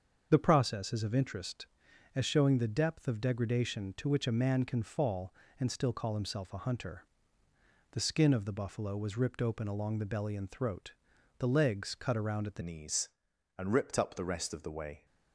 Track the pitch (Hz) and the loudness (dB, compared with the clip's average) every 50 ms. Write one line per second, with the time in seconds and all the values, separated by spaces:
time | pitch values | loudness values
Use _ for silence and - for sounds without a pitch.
0 | _ _ _ _ _ _ 160 147 - - 165 143 123 - - 101 95 - 120 110 | _ _ _ _ _ _ 4 6 8 6 6 6 6 2 -2 -6 -6 -4 -2 -2
1 | 110 107 110 135 135 - - 98 87 - - - - _ _ _ _ _ - - | 0 2 2 2 2 2 -4 -8 -8 -8 -12 -12 -18 _ _ _ _ _ -20 -20
2 | - _ _ 135 127 - - 156 139 139 139 123 117 110 104 151 156 165 - - | -20 _ _ -2 -2 2 4 4 6 6 6 4 2 0 2 2 0 0 0 -4
3 | - - 117 104 113 127 123 117 120 110 120 120 120 - - 113 101 95 98 - | -4 -4 -2 0 0 -2 0 0 0 0 2 0 0 0 -2 -4 -6 -6 -8 -4
4 | - 143 143 139 - 127 113 117 127 131 131 131 127 - - 120 107 - - - | 0 0 0 2 2 0 2 2 2 2 2 2 0 0 0 -2 -2 -2 -2 0
5 | 151 117 98 92 92 101 _ - - - _ - 127 117 - - - 123 113 - | 0 0 0 -4 -6 -10 _ -20 -20 -20 _ -4 -4 -4 0 0 -2 -2 0 -2
6 | - 117 107 107 101 - - 104 92 - - 95 - 127 123 - - 90 80 87 | -4 -2 -2 -2 -4 -4 -6 -8 -8 -8 -10 -6 -4 -4 -4 -4 -6 -10 -12 -12
7 | - _ _ _ _ _ _ _ _ _ _ _ _ _ _ _ _ _ - - | -18 _ _ _ _ _ _ _ _ _ _ _ _ _ _ _ _ _ -6 -4
8 | - - - - 156 147 135 113 98 107 98 104 101 92 - - 107 101 101 104 | -4 0 4 4 6 6 6 4 0 -4 -4 -4 -6 -6 -6 -6 -4 -4 -2 -2
9 | 107 107 95 117 127 123 - - 123 117 113 - 110 101 101 104 104 107 110 107 | -4 -4 0 0 -2 -2 0 -2 -2 -2 -2 -2 -4 -4 -4 -4 -2 -2 -2 -2
10 | 107 98 113 104 104 107 104 101 98 95 - - 131 113 90 - _ - - _ | -2 -2 -4 -4 -4 -4 -4 -6 -6 -8 -6 -4 -4 -4 -4 -6 _ -18 -20 _
11 | _ _ _ _ _ _ _ _ 131 123 127 156 156 127 101 101 95 - - _ | _ _ _ _ _ _ _ _ 0 2 4 4 4 4 2 -2 -6 -10 -10 _
12 | - - 120 110 107 107 107 107 104 104 - - 85 85 82 78 76 73 - - | -2 -2 -2 0 0 -2 -2 -2 -2 -4 -6 -8 -8 -8 -8 -10 -8 -4 -2 -4
13 | - - _ _ _ _ _ _ _ _ _ - 92 95 107 139 - - - - | -4 -4 _ _ _ _ _ _ _ _ _ -6 -2 2 2 2 2 2 0 0
14 | 101 - - - 92 87 90 82 - - - 76 - 80 78 78 78 73 73 - | 0 0 -2 -6 -2 -2 -2 -2 -4 -6 -8 -8 -8 -8 -6 -6 -8 -8 -10 -12
15 | _ _ _ _ _ _ | _ _ _ _ _ _